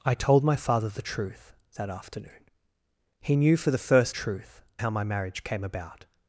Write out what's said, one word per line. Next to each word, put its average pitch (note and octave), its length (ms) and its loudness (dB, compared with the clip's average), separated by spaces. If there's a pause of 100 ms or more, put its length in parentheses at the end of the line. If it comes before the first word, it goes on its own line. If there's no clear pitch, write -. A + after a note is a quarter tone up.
I B2+ 120 2
told C#3 280 4
my D3+ 120 4
father A2+ 340 -2
the G#2 140 -8
truth - 500 -8 (220)
that G2 160 -6
afternoon. - 580 -14 (680)
He - 160 0
knew D3 200 6
for D#3+ 140 0
the C3 80 0
first B2 380 4
truth - 500 -8 (160)
how A#2 120 -2
my G#2+ 140 -2
marriage G2+ 400 -4
came G2 200 -6
about. F2+ 420 -10 (220)